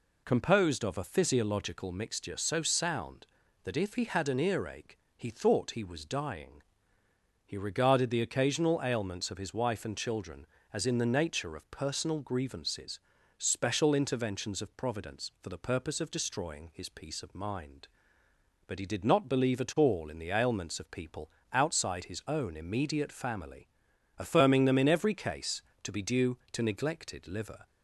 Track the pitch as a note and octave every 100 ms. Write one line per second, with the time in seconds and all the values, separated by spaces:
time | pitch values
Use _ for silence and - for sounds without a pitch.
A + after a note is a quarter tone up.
0 | _ _ - B2+ - G3+ F3 B2 G#2 F#2+
1 | F#2 - E3+ B2+ G#2+ G#2 F#2+ F2 F#2 F2+
2 | A2+ - - D#2 - E3 D3+ - E3 C#3+
3 | C#2 C2 - _ _ _ - G#2+ G3+ -
4 | A#3 F3+ C#3 B2+ F3 E3+ E2 C#2 - -
5 | _ _ A#2+ - G#3+ E3 - A#2 G2 E2
6 | D#2 C3+ D3 F2 C2 D2 _ _ _ _
7 | _ _ _ _ _ G2+ G2+ F#2 B2+ C3
8 | B2+ A#2 A2+ C#3 C3+ C#3 E3 E3 B2+ A#2
9 | G2 F2+ - G2 F#2+ G#2+ A#2+ A2 A2+ G2
10 | - A2 F2+ C#2+ C#2+ _ _ G#2+ A#2+ A#2+
11 | A#2 C3 E3 - F2+ D#2 _ - C#3 C3+
12 | D#3+ D#3 B2+ B2 C3 F#2 - - C2 -
13 | _ _ _ _ - - B2+ - D3+ C#3
14 | C#3 B2 A2+ G2 A2 G2 G#2 - B2+ G#2
15 | D#2 C2+ - _ - F2+ - B2+ D#3 -
16 | D#3+ D#3+ - - E2+ D2 E2 - F2+ -
17 | D#2+ - - F#2 G#2 G2 D2 C#2 - _
18 | _ _ _ _ _ _ - F#2 G2 G#2
19 | A2 G3+ F#3+ C3 C3 B2+ B2+ - D3 F#2
20 | D#2 D#2+ E2 G#2 B2 G#2+ E2 - - -
21 | D#2 - D#2 _ _ B2+ D3+ - G#2 F2+
22 | - F2+ - D#3 A2 D#2 E2+ A2+ D3 D3+
23 | C#3+ - B2+ G#2+ D2 C2 - _ _ _
24 | _ - - E3 C3+ C3+ C3 C3 C#3 E3+
25 | G#3+ G3+ - C#2+ - - _ _ - G#2
26 | F#2 B2 B2+ B2 _ - A2+ G2+ D3 E3
27 | - C#2 - G2+ G2+ C2 - _